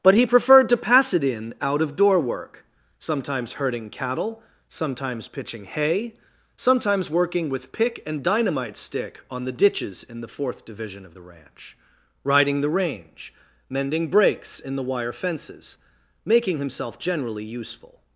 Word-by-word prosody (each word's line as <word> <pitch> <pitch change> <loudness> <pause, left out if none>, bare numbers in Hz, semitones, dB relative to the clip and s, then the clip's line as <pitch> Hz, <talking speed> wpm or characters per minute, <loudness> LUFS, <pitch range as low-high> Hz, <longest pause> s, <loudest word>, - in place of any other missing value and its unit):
But 190 +1 +9
he 240 +3 +7
preferred 255 +2 +8
to 240 - +5
pass 255 +1 +6
it 175 -5 +2
in 115 -4 -2
out 145 +2 0
of 150 -2 -1
door 200 -1 +5
work, 125 -7 -6 0.3
sometimes 135 -5 -3
herding 120 -6 -3
cattle, 135 - -4 0.3
sometimes 130 -6 -4
pitching 115 -7 -8
hay, 170 - -1 0.4
sometimes 205 -8 +2
working 175 -1 0
with 130 -1 -6
pick 235 +1 -1
and 155 -3 -5
dynamite 175 - 0
stick - - -3
on 125 0 -6
the 130 - -3
ditches 125 - +2
in 115 -1 -12
the 115 - -9
fourth 125 +2 -6
division 105 -3 -10
of 85 -2 -21
the 90 - -19
ranch, 85 -5 -17 0.5
riding 140 0 +4
the 145 - +1
range, 150 - -4 0.4
mending 140 +5 -1
breaks 205 +5 +3
in 135 0 -7
the 135 - -3
wire 125 -2 -3
fences, 160 +5 -4 0.5
making 215 -8 +3
himself 135 -4 -5
generally 125 -12 -3
useful. 120 - -10
140 Hz, 155 wpm, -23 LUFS, 120-190 Hz, 0.5 s, But